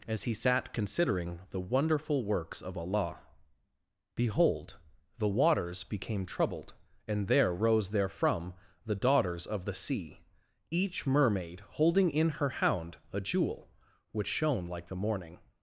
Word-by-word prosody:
As 110 -3 +1
he 115 - -1
sat 125 +4 +2
considering 95 - 0
the 95 - -4
wonderful 145 - +1
works 100 -6 -2
of 90 +1 -8
Allah 85 0 -2 0.9
behold, 120 -3 +1 0.4
the 105 -3 +1
waters 100 - +2
became 100 0 -4
troubled, 90 - -3 0.3
and 105 -2 -1
there 90 - +4
rose 110 +1 +2
therefrom 95 -3 0 0.3
the 105 -2 -1
daughters 100 -6 +2
of 105 -4 -5
the - - -3
sea, - - +2 0.5
each 180 +1 -1
mermaid 105 - +2
holding 170 - +3
in 160 +2 +2
her 145 -2 -1
hound 85 - -1
a - - -3
jewel - - -1 0.4
which 105 -2 -3
shone 140 - +1
like 85 0 -8
the 95 - -8
morning. 95 -4 -4
105 Hz, 140 wpm, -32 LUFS, 90-130 Hz, 0.9 s, there